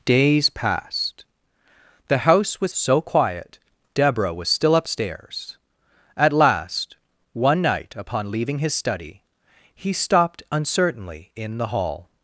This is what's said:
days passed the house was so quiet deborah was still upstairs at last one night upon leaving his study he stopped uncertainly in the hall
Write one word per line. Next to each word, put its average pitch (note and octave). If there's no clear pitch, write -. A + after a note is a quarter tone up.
days C#3+
passed -
the C3+
house F#3
was F#3
so C#3
quiet G2+
deborah A2
was E2+
still D#3+
upstairs -
at D3+
last A#2
one C3+
night G#2+
upon G#2
leaving A#2
his D3+
study F2
he F#3+
stopped -
uncertainly B2
in A2
the A#2
hall F2